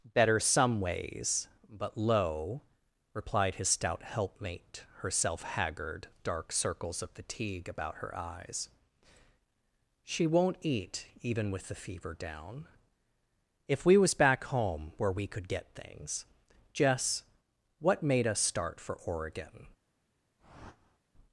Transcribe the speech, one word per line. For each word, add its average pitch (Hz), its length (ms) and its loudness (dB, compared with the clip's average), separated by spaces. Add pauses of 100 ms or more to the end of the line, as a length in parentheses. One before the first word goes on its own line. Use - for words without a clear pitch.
"Better 110 340 6
some 120 420 4
ways, - 640 -2 (220)
but 104 260 -6
low," 101 680 2 (500)
replied 101 420 0
his 95 140 -2
stout - 320 0
helpmate, - 840 -6 (180)
herself 90 420 0
haggard, 82 640 -4 (160)
dark 82 280 -4
circles 87 520 -2
of 90 80 -12
fatigue 95 580 -8
about - 280 -6
her 98 180 -8
eyes. 87 540 -8 (1300)
"She - 240 -2
won't 175 360 4
eat, 120 480 -4 (120)
even 110 300 0
with 95 160 -6
the 98 80 -8
fever 87 400 -10
down. 85 520 -10 (1000)
If 139 180 -2
we 180 100 10
was 196 200 6
back 135 280 4
home 85 560 -2
where 98 120 2
we 98 160 -2
could 92 220 -10
get - 260 -6
things! - 500 -12 (460)
Jess, - 540 2 (560)
what 180 200 2
made 131 260 2
us 107 120 0
start - 400 -2
for - 200 -8
Oregon?" 78 680 -8 (1700)